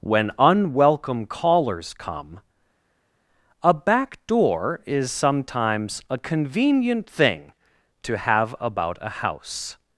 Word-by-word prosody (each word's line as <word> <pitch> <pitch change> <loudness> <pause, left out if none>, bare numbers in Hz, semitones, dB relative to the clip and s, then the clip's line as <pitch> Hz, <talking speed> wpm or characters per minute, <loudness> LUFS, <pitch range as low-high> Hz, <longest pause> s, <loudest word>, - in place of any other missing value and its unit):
When 110 -1 +1
unwelcome 145 - +4
callers 160 - 0
come, 85 +5 -11 1.2
a 175 +2 +6
back 225 - -1
door 220 -6 +1
is 135 -1 -2
sometimes 115 -7 -1
a 130 - -3
convenient 230 - 0
thing 85 - +1 0.5
to - - -3
have 110 +3 +1
about 100 -8 -4
a - - -7
house. - - -6
140 Hz, 100 wpm, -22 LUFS, 110-170 Hz, 1.2 s, a